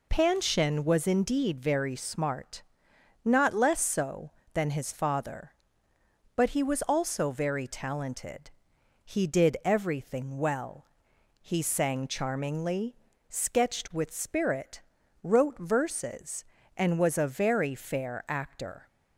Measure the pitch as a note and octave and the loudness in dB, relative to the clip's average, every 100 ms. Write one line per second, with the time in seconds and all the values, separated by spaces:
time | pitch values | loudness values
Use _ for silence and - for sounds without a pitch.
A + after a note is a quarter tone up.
0 | _ - E4 F#4+ - - D3 D3+ D3 E3 | _ 4 4 2 0 2 2 2 2 2
1 | F#3+ F#3+ G3 C4 A#3+ C3+ C3+ C#3 C3+ B2+ | 4 2 2 0 0 0 0 2 0 -4
2 | - - D3+ B2+ - - - _ _ _ | -8 -2 -2 -2 -8 -18 -20 _ _ _
3 | _ _ A3+ C4 C#4+ G3+ C4 D#4+ - - | _ _ 2 4 4 4 2 2 0 -2
4 | C3+ - D3+ _ _ E3 D3+ D3 C3+ - | -4 -6 -14 _ _ -2 0 -2 -6 -2
5 | D#3 C#3 B2 - - _ _ _ _ _ | 0 0 -4 -12 -14 _ _ _ _ _
6 | _ _ _ - A#3+ C#4+ C#4 C#4+ - D4+ | _ _ _ 2 2 2 0 0 2 2
7 | E4+ - C#3+ B2+ C#3+ C#3 B2+ - C3+ D3 | 0 0 -2 0 -2 -2 -4 -8 -6 -4
8 | C#3 B2 F2 - - - _ _ _ _ | -4 -8 -10 -14 -18 -20 _ _ _ _
9 | - G#3 F3+ F3 E3 B2+ F3+ G#3+ F#3+ C#3+ | -6 -2 2 6 4 4 0 0 0 -4
10 | - C3 C3+ C3+ D3+ C3+ A#2+ - _ _ | -6 -8 -6 -2 0 0 -6 -14 _ _
11 | _ _ _ _ - E3+ D3+ - C#3 C3 | _ _ _ _ -4 -2 0 0 0 0
12 | C3+ - C3 C3 C#3+ D#3 E3+ F#3 A#3 - | -4 -4 -4 -2 -4 -2 -2 -2 -4 -8
13 | _ _ _ - - A#3+ B3 - - D#3+ | _ _ _ -6 0 2 2 -2 -6 -4
14 | D#3 - - D#4+ D#4+ C3+ - - _ _ | -4 -6 -4 -2 0 -2 -6 -18 _ _
15 | _ _ E3 A#3 D4 B3+ E3+ A3+ D#4+ - | _ _ 2 4 4 -2 0 0 0 -4
16 | A#2+ - - - - _ _ - F#3 E3+ | -8 -10 -12 -12 -14 _ _ 0 0 4
17 | E3+ D#3+ D3 C3 G#3 A#3 C#3+ C3 - C#3 | 2 2 -2 2 2 2 0 -4 -6 -4
18 | C3 A#2+ - D3 C3+ - G2+ - - _ | -4 -8 -6 -6 -6 -10 -12 -12 -20 _
19 | _ | _